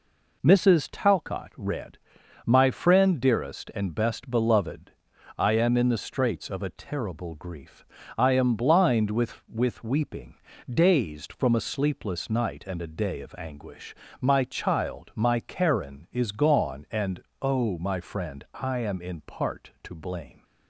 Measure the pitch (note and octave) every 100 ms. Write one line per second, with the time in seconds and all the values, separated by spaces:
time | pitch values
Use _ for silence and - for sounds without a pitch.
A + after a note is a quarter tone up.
0 | _ _ _ _ C3+ F#3+ G3 E3+ - -
1 | G3+ F#3+ - - - - G2 E2+ - -
2 | _ _ _ - - B2+ C3 - E3+ F#3
3 | G3 D3+ C3 G#2 C#2 - - - G2 E2
4 | A#2 - - A#2 A2+ A2 E2+ - - _
5 | _ _ - - G2 A2 A#2+ B2 B2 A2+
6 | - - B2+ F2 - G2 F#2+ - - D3
7 | G#2+ E2 F2 D2+ F2 D#2+ - - _ -
8 | - - C3 C3 B2+ A2 B2 F3 E3+ A#2
9 | G#2 G#2+ A#2+ - _ A2+ B2 - A2+ C#3+
10 | D3+ C#2+ B1+ - - - - A#2+ F3+ E3+
11 | F2 D2+ - - B2+ A#2 - - D3 C#3
12 | G#2 F2 - A2 A2 D2 - F2 E2 D#2+
13 | G2+ D2 C#2 - E2 D2 D#2 C#2+ - -
14 | - - C3 C#3 C3 - - D3 E2 C2+
15 | - - A#2+ A#2+ - - F3+ A#2 C#2 C#2
16 | E2+ A#2+ A2+ G#2 D3 C3+ D2 C#2 - A2
17 | G2 F2+ _ _ C3+ C3+ A#2 F2 F#2 F#2
18 | - G2+ E2+ C#2 - - C3 B2+ A2 F#2+
19 | F2 E2+ - - C3+ - - _ - D#2+
20 | F2+ F2+ C#2+ - _ _